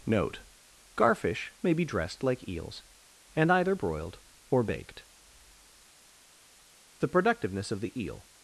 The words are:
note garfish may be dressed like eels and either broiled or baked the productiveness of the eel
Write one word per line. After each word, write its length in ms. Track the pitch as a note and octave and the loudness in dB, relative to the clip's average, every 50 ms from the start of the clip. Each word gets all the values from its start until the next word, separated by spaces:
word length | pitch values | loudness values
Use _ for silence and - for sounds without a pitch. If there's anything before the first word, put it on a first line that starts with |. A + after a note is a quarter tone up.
| - | 0
note 340 | - A2 G2+ D#2+ - - - - - - - - - - - - - - | 2 2 2 2 0 -4 -12 -18 -20 -20 -20 -20 -20 -20 -20 -20 -12 0
garfish 560 | - G#3+ A#3 G#3+ - - F#2 A2 - - - - - | 2 4 4 4 2 0 -2 -2 -2 -8 -12 -10 -2
may 100 | - F#3 | 0 2
be 120 | E3 D#3+ F3 | 2 2 0
dressed 380 | C#3+ G#2 F#2 D#2+ E2+ - - | -2 -2 -2 -2 -4 -6 -2
like 240 | - C3 B2+ - - | -2 -2 -2 -2 -4
eels 360 | - F#2 E2 - - - - - - - - - - - - - - - | -8 -8 -8 -8 -10 -12 -16 -18 -20 -20 -20 -20 -20 -20 -20 -20 -6 0
and 160 | D3+ D#3 E3 | 2 4 4
either 240 | F3+ F#3 F3+ F#3 G3 | 4 4 4 0 0
broiled 460 | F#3+ - F2 D#2 D#2 D#2 E2 - - - - - - - - | 0 0 -2 -2 -2 -6 -8 -12 -14 -20 -20 -20 -20 -4 2
or 120 | C#3 B2+ A#2 | 2 2 2
baked 420 | G2+ - A#1 - - - - - - - - - - - - - - - - - - - - - - - - - - - - - - - - - - - - - - - - - - - - | 2 -4 -6 -8 -16 -20 -20 -20 -20 -20 -20 -20 -20 -20 -20 -20 -20 -20 -20 -20 -20 -20 -20 -20 -20 -20 -20 -20 -20 -20 -20 -20 -20 -20 -20 -20 -20 -20 -20 -20 -20 -20 -20 -20 -20 -4 -4
the 80 | - | -4
productiveness 640 | C3+ - F3+ F#3 A#3 A#3 - - G2 F#2+ G2 G2 - | 2 2 4 4 4 0 0 -2 -4 -4 -4 -4 -4
of 100 | A2+ G2 | -6 -6
the 200 | F#2+ F#2+ - C3 | -6 -6 -6 -6
eel 260 | G2 C#2+ A1 G1+ - - - - | -6 -6 -8 -12 -18 -20 -20 -20